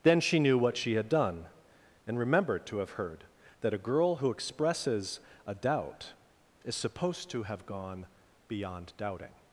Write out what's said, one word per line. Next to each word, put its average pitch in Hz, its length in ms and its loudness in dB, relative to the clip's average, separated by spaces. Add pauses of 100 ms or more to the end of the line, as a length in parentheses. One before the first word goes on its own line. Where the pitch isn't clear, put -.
Then 165 160 8
she 165 200 4
knew 135 180 6
what 120 200 4
she 120 160 0
had 110 160 0
done, 92 380 2 (600)
and 113 100 -2
remembered 127 500 2
to 110 100 -6
have 95 140 -4
heard 85 340 -8 (360)
that 107 120 0
a 104 40 -2
girl 147 400 0
who 135 160 0
expresses 120 920 -2 (260)
a 101 80 -6
doubt 113 580 -4 (520)
is 120 100 -6
supposed - 560 -4
to 113 140 -4
have 98 220 -8
gone 95 400 -10 (400)
beyond 90 500 -8
doubting. 95 360 -8 (200)